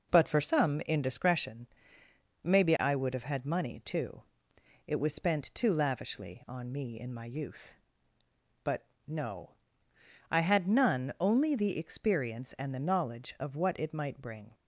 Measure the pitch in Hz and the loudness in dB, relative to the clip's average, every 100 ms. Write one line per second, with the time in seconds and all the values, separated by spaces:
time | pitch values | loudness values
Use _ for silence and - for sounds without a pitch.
0 | _ 175 151 151 - 320 160 147 - 151 | _ 4 6 2 4 4 4 0 0 0
1 | 131 - 180 165 - 113 123 _ _ - | 2 2 2 2 -2 -10 -16 _ _ -20
2 | - _ _ _ 160 190 170 160 139 139 | -20 _ _ _ 4 4 6 4 2 2
3 | 131 127 127 139 135 175 143 - - 175 | 0 -2 -4 -4 -2 -2 -2 -6 -4 -4
4 | 120 - - _ _ _ _ - - 151 | -4 -8 -20 _ _ _ _ -20 -4 0
5 | 156 - 175 156 - - 233 156 143 127 | 0 0 0 0 -4 0 2 4 2 0
6 | - - 95 92 - 123 123 135 127 117 | -6 -8 -8 -12 -12 -10 -6 -6 -6 -8
7 | 123 117 117 135 127 - - - _ _ | -8 -8 -8 -6 -6 -10 -20 -20 _ _
8 | _ _ _ _ _ _ - 135 _ _ | _ _ _ _ _ _ -4 -4 _ _
9 | - 156 123 92 - _ _ _ _ _ | -8 -4 -4 -6 -12 _ _ _ _ _
10 | - - _ 165 165 202 180 233 240 131 | -20 -20 _ 0 4 2 4 4 4 2
11 | 131 - 196 233 311 269 208 - - - | -2 0 2 4 2 2 0 -2 -6 -2
12 | 220 175 120 113 131 - 139 127 151 190 | 0 0 0 -4 -8 -6 -6 -2 0 0
13 | 131 117 123 - 147 139 185 - 151 156 | 0 -6 -12 -8 -8 -2 -2 -2 -4 -4
14 | 143 135 131 110 104 - | -6 -6 -12 -12 -16 -20